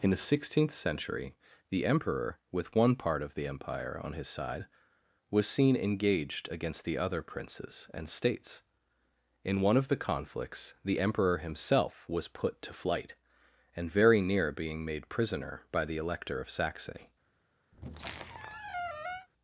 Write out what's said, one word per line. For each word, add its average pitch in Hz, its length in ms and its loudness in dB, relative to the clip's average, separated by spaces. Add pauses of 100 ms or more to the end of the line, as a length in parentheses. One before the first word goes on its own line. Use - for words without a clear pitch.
In 98 60 6
the 95 80 4
sixteenth - 540 2
century, - 640 -4 (340)
the 95 160 0
emperor, 82 540 0 (120)
with 87 220 -4
one 120 220 8
part 80 260 0
of 71 140 -8
the 71 120 -2
empire 65 560 -6
on 73 100 -6
his 78 140 -6
side, 65 380 -4 (640)
was 104 180 4
seen 135 280 6
engaged 98 720 0
against 80 380 -6
the 80 100 -2
other 85 260 -2
princes - 720 -10
and 80 140 -6
states. - 540 -2 (840)
In 98 160 2
one 101 160 6
of 135 120 4
the 139 100 0
conflicts, - 760 -4 (120)
the 98 140 2
emperor 95 380 2
himself 82 680 0
was 82 220 -2
put - 340 -4
to - 120 -12
flight, - 420 -4 (600)
and 85 140 -4
very 104 320 8
near 92 300 2
being 80 340 -6
made 78 240 -6
prisoner 69 520 -2 (100)
by 82 120 0
the 78 140 -4
elector 80 420 -4
of - 80 -8
Saxony. - 640 -4 (2250)